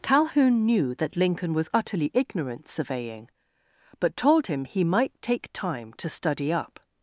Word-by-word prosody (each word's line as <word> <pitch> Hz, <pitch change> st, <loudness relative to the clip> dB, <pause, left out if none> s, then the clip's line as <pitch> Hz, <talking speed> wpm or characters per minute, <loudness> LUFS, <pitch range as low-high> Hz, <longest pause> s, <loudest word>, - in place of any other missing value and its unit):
Calhoun 275 Hz, -5 st, +4 dB
knew 190 Hz, -, +2 dB
that 155 Hz, +2 st, -3 dB
Lincoln 180 Hz, -2 st, 0 dB
was 160 Hz, 0 st, -1 dB
utterly 200 Hz, -9 st, 0 dB
ignorant 155 Hz, -, -2 dB
surveying, 120 Hz, -6 st, -4 dB, 0.7 s
but -, -, 0 dB
told 310 Hz, +1 st, +5 dB
him 140 Hz, -6 st, -3 dB
he 185 Hz, +5 st, -1 dB
might 225 Hz, +10 st, +2 dB
take 245 Hz, 0 st, -3 dB
time 125 Hz, -, -5 dB
to 165 Hz, -, -5 dB
study 150 Hz, -1 st, 0 dB
up. 170 Hz, -, -4 dB
170 Hz, 155 wpm, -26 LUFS, 145-230 Hz, 0.7 s, told